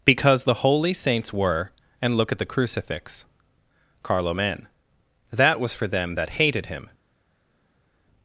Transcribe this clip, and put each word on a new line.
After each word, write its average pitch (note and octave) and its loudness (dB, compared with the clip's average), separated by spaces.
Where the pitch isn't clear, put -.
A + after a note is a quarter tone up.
"Because C3+ 4
the B2 0
holy D#3 2
Saints A#2 -2
were F#2+ 0
and B2 0
look A2 0
at G2+ -4
the G2 -4
Crucifix, - -6
Carloman. F#2 -2
That C3 2
was A#2+ -2
for A2 -4
them F2+ -2
that E2 -4
hated C3+ 0
Him. C#2 -12